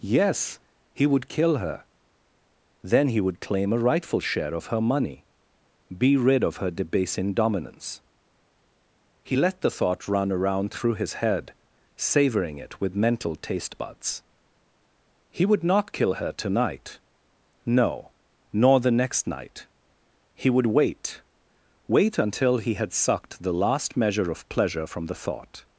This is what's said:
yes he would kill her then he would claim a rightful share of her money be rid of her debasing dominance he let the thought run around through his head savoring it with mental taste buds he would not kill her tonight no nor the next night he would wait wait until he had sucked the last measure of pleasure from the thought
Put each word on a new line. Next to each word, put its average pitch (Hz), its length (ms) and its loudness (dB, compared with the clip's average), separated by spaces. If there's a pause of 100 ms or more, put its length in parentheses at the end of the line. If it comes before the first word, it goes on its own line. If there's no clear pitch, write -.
yes 147 540 0 (360)
he 139 120 0
would 139 240 0
kill 160 280 0
her 87 260 -6 (960)
then 127 280 4
he 113 120 2
would 92 180 0
claim 98 320 0
a 117 60 2
rightful 123 420 0
share 80 360 -4
of 85 120 -6
her 113 140 -2
money 113 460 -2 (680)
be 131 220 4
rid 127 260 4
of 85 140 0
her 92 140 -2
debasing 92 640 -2
dominance 104 680 -4 (1200)
he 123 140 -2
let 175 240 0
the 120 100 2
thought - 380 -2
run 98 240 0
around 98 400 0
through 117 220 -2
his 95 260 -6
head 104 320 -2 (460)
savoring 107 580 0
it - 240 -14
with 95 160 -2
mental 107 400 0
taste - 400 -6
buds - 460 -10 (1080)
he - 140 0
would 196 200 2
not 196 280 2
kill 98 220 2
her 82 180 -4
tonight 98 680 -2 (680)
no 104 460 2 (420)
nor 127 260 6
the 123 120 2
next 127 360 0
night - 380 -10 (680)
he - 140 -2
would 123 180 4
wait 113 540 0 (680)
wait 175 300 4
until 127 380 2
he 110 180 -2
had 95 200 -4
sucked - 480 -2
the 90 100 -2
last 107 460 0
measure 101 340 2
of - 160 -10
pleasure 82 380 -2
from 82 220 -8
the 90 120 -6
thought - 460 -10 (120)